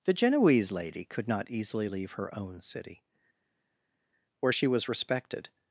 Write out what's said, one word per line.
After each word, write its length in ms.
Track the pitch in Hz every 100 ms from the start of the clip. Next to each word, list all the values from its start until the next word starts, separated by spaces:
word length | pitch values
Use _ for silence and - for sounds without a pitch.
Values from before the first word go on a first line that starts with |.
The 80 | -
Genoese 580 | 185 240 294 196 123 98
lady 340 | 92 85 85
could 220 | 87 - 110
not 240 | 104 -
easily 360 | 113 104 113 107
leave 280 | 95 95
her 200 | - 98 104
own 240 | 95 90
city, 420 | - - - - _ _ _ _ _ _ _ _ _ _ _ _ _ _
where 120 | 131
she 160 | 123 135
was 240 | 123 -
respected. 600 | 120 - 127 _ - - _ _